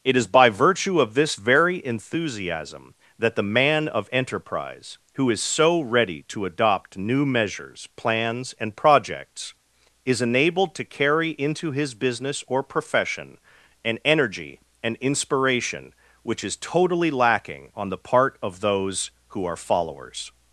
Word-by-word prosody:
It 130 -1 +3
is 125 - +3
by 125 +6 +8
virtue 180 - +2
of 110 - +2
this 150 +3 +2
very 155 - +3
enthusiasm 105 - -6 0.2
that 115 0 +1
the - - 0
man 140 +9 +3
of 105 -8 -4
enterprise, 130 -1 -5 0.2
who 135 -2 0
is 110 -4 0
so 165 +2 +4
ready 115 - 0
to - - -6
adopt - - 0
new 120 +9 0
measures, 115 -9 -3
plans, 115 +2 -2
and 110 -2 -6
projects, 140 - +2 0.5
is 130 -2 0
enabled 155 +9 +2
to - - -8
carry 150 +3 +1
into 150 +2 -4
his 145 -1 -3
business 130 +4 -3
or 130 +1 -1
profession 70 - -3 0.5
an 115 0 -1
energy 110 - +1 0.2
and 115 0 -3
inspiration 130 - -1 0.3
which - - -5
is - - -3
totally 175 -1 +1
lacking 125 -4 0
on 100 -1 -7
the 95 - -6
part 125 +8 +2
of 95 -2 -8
those 95 -2 -1 0.2
who - - -7
are - - -5
followers. - - -4
125 Hz, 145 wpm, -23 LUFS, 105-145 Hz, 0.5 s, by